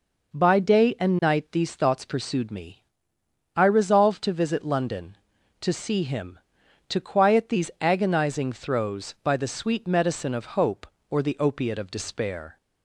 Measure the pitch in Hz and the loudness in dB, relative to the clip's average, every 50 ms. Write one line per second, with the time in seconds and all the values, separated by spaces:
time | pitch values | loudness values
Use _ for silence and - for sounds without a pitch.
0 | _ _ _ _ _ _ - 143 175 175 190 202 185 - 208 214 226 240 - - | _ _ _ _ _ _ -2 2 4 4 4 4 4 4 6 6 6 4 2 0
1 | 185 185 185 175 170 156 151 151 151 _ - 165 170 160 - _ 156 135 131 - | 0 0 2 2 2 2 2 0 -2 _ -2 -2 -2 -2 -2 _ 2 2 2 0
2 | - - - 131 - - - 131 120 110 110 95 85 85 95 _ _ _ _ _ | -4 -6 -6 -6 -6 -4 -4 -4 -4 -4 -8 -12 -12 -14 -20 _ _ _ _ _
3 | _ _ _ _ _ _ _ _ _ _ _ 165 185 196 202 220 202 180 208 202 | _ _ _ _ _ _ _ _ _ _ _ 2 2 4 4 2 2 4 4 6
4 | 202 214 208 - - 208 180 160 170 147 165 151 - 151 143 135 131 120 113 92 | 6 4 2 0 -6 -4 -2 -2 -2 -2 -2 -4 -2 -2 -2 -2 -2 -4 -6 -8
5 | 87 87 101 _ _ _ _ _ _ _ _ _ - 190 160 - - - 220 196 | -10 -14 -20 _ _ _ _ _ _ _ _ _ -4 -4 -4 -4 -4 -4 -2 -2
6 | 165 127 139 - - 90 90 _ _ _ _ _ _ _ _ _ _ _ - 190 | -2 -4 -6 -8 -8 -10 -16 _ _ _ _ _ _ _ _ _ _ _ -8 -8
7 | _ - - 202 190 202 214 226 220 - 240 180 165 - - _ 156 165 185 185 | _ -2 2 4 4 6 4 2 2 0 -2 -2 -2 -4 -6 _ 0 0 0 2
8 | 208 190 180 160 151 147 131 151 135 131 120 - - - 135 120 110 104 101 101 | 0 0 0 0 0 -2 -2 -4 -4 -6 -6 -8 -6 -4 -2 -2 -2 -4 -6 -8
9 | 98 - - _ _ 147 139 131 135 127 - - - 226 233 226 - 180 180 175 | -12 -16 -18 _ _ -2 -2 0 -2 -6 -8 -6 -4 -4 -4 -4 -2 -2 0 0
10 | 170 175 156 - - 139 123 117 - - - 202 175 120 98 _ - _ _ _ | 0 0 -4 -4 -6 -6 -6 -6 -8 -6 -2 0 0 0 0 _ -12 _ _ _
11 | _ _ 147 147 139 147 139 - 147 147 139 - 135 117 107 107 101 90 - 107 | _ _ -4 -2 -2 -2 -2 0 -2 -2 0 -2 -4 -4 -4 -6 -8 -8 -8 -10
12 | - - - - 113 101 92 85 78 78 - _ _ _ _ _ | -10 -10 -6 -6 -6 -6 -6 -8 -12 -16 -20 _ _ _ _ _